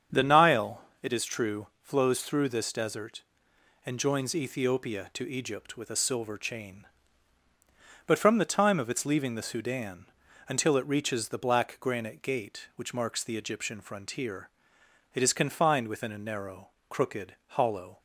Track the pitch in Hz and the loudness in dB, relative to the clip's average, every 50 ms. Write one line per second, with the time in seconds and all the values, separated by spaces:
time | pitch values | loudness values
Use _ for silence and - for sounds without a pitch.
0 | _ _ - 135 135 139 147 156 170 170 143 113 104 104 107 - - _ _ _ | _ _ 2 2 6 8 8 10 10 8 6 4 2 -2 -6 -14 -18 _ _ _
1 | - 135 123 113 - - - - 120 107 104 104 107 - _ _ _ - - 139 | -4 -2 -2 -2 -2 -4 -2 -2 -2 -2 -2 -4 -8 -12 _ _ _ 0 2 4
2 | 131 131 127 127 - - - 147 143 131 117 113 104 - - 120 113 107 - 113 | 4 4 4 2 -2 -2 0 0 0 0 0 -2 -4 -4 -4 -4 -4 -4 -6 -8
3 | 104 113 - - _ _ _ _ _ _ _ _ _ _ _ _ _ 131 127 120 | -12 -12 -16 -20 _ _ _ _ _ _ _ _ _ _ _ _ _ -8 -6 0
4 | - 139 139 139 131 120 - 170 135 120 - 143 127 127 127 131 - 127 107 98 | 0 2 2 2 -2 -2 -2 -4 -4 -4 -4 0 2 2 2 0 -2 -6 -6 -6
5 | 92 - _ - 139 - 127 131 123 - 104 95 _ - - 123 110 - 113 - | -8 -10 _ -8 -8 -6 -6 -8 -6 -6 -10 -10 _ -14 -14 -14 -10 -6 -4 -2
6 | - - 135 120 113 107 107 101 - - 123 113 104 98 92 101 98 _ _ _ | -2 0 -2 -4 -4 -6 -10 -8 -8 -8 -8 -8 -12 -14 -18 -20 -20 _ _ _
7 | _ _ _ _ _ _ _ _ _ _ _ _ _ _ _ _ - - - - | _ _ _ _ _ _ _ _ _ _ _ _ _ _ _ _ -20 -20 -20 -18
8 | _ - 160 - - 208 226 220 165 - - - 202 208 202 160 117 110 131 - | _ 2 2 6 8 6 6 6 2 2 4 4 6 6 4 4 0 -2 -2 -2
9 | - 143 147 151 135 127 117 110 - - - 117 107 120 127 131 117 101 90 90 | 0 0 0 0 0 -2 -4 -6 -8 -6 -6 -6 -4 -4 -4 -4 -6 -8 -12 -14
10 | - - _ _ _ _ - - - - 135 127 - 165 143 131 127 147 143 147 | -18 -20 _ _ _ _ -20 -20 -8 -4 -4 2 2 4 4 4 2 2 0 0
11 | 147 - 139 117 107 - - 117 - 127 120 120 117 - - _ - 131 123 120 | 0 0 -2 -2 -4 -6 -8 -4 0 4 4 4 2 0 -6 _ -4 -2 -2 -2
12 | 113 110 120 - - - 135 123 101 - - - - - _ - 120 - - 123 | -4 -8 -12 -8 -6 -4 -4 -4 -6 -10 -14 -16 -18 -16 _ -12 -10 -8 -4 -4
13 | 117 110 - - - - 113 107 101 - 110 - - - 120 101 - - 110 101 | -4 -2 -4 -6 -6 -4 -6 -6 -4 -6 -8 -6 -6 -8 -8 -10 -12 -12 -14 -12
14 | 101 - - 147 135 113 95 92 - - _ _ _ _ _ _ _ _ _ _ | -12 -10 -8 -6 -6 -6 -6 -8 -12 -16 _ _ _ _ _ _ _ _ _ _
15 | _ _ _ 127 127 127 - - 156 139 - - 165 156 151 131 117 107 107 - | _ _ _ 0 2 2 2 2 0 0 2 2 4 4 4 4 0 -4 -6 -6
16 | - 113 104 104 104 110 107 101 98 95 95 92 101 _ _ _ _ _ - - | -6 -8 -8 -8 -8 -6 -6 -6 -6 -8 -12 -14 -18 _ _ _ _ _ -2 -2
17 | 135 - - 107 92 - - _ _ _ - - 127 117 104 95 92 92 101 _ | -2 -2 -2 -10 -10 -12 -18 _ _ _ 0 2 2 2 0 -4 -10 -14 -18 _